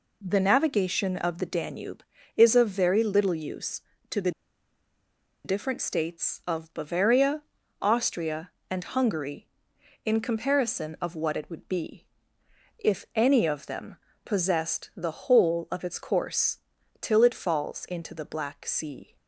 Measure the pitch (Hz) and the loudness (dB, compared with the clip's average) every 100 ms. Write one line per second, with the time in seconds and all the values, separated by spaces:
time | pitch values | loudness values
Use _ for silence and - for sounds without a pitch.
0 | _ _ 190 196 190 240 302 208 185 - | _ _ 0 2 4 4 4 0 0 -2
1 | 190 185 175 175 151 170 156 143 95 - | -2 -2 -4 -4 -4 -4 -4 -8 -8 -10
2 | _ _ - - 226 240 226 185 180 202 | _ _ -10 6 8 8 4 2 2 2
3 | 226 196 196 165 147 110 - - _ _ | 4 2 2 -2 -4 -8 -10 -12 _ _
4 | _ 214 175 - _ _ _ _ _ _ | _ -2 -2 -4 _ _ _ _ _ _
5 | _ _ _ _ - 196 - 247 - 175 | _ _ _ _ -6 -4 -4 -6 -4 -2
6 | 160 170 - - - 165 160 - 151 175 | -4 -4 -6 -6 -4 -4 -4 -10 -4 0
7 | 208 254 277 302 _ _ _ _ 202 233 | 4 4 2 0 _ _ _ _ 0 2
8 | - - 160 156 175 _ _ 185 - 254 | 0 -4 -4 -4 -8 _ _ -6 -2 0
9 | 254 165 143 143 _ _ _ _ _ _ | 0 0 -6 -10 _ _ _ _ _ _
10 | - 220 220 220 - 285 233 - 156 160 | -2 0 0 -2 0 0 0 -4 -8 -4
11 | 170 165 156 156 151 170 _ 180 156 - | -6 -2 -2 -2 -6 -12 _ -4 -4 -10
12 | _ _ _ _ _ _ _ _ - 190 | _ _ _ _ _ _ _ _ 0 0
13 | - - 247 277 165 143 - 120 - 175 | -4 2 4 4 2 -2 -6 -8 -10 -16
14 | _ _ - 202 170 165 160 - - - | _ _ -4 -2 0 0 0 -8 -10 -6
15 | 165 - - 254 170 170 - 180 180 - | -6 -6 4 6 6 0 -4 -6 -6 -8
16 | - 185 - - - - _ _ _ _ | -2 -2 0 -4 -4 -6 _ _ _ _
17 | - 220 240 - 185 156 147 - - 175 | 0 6 6 4 -2 -2 -2 -10 -8 -8
18 | 165 165 156 160 143 - - - 151 139 | -8 -10 -8 -6 -8 -8 -8 -6 -6 -10
19 | 202 _ | -16 _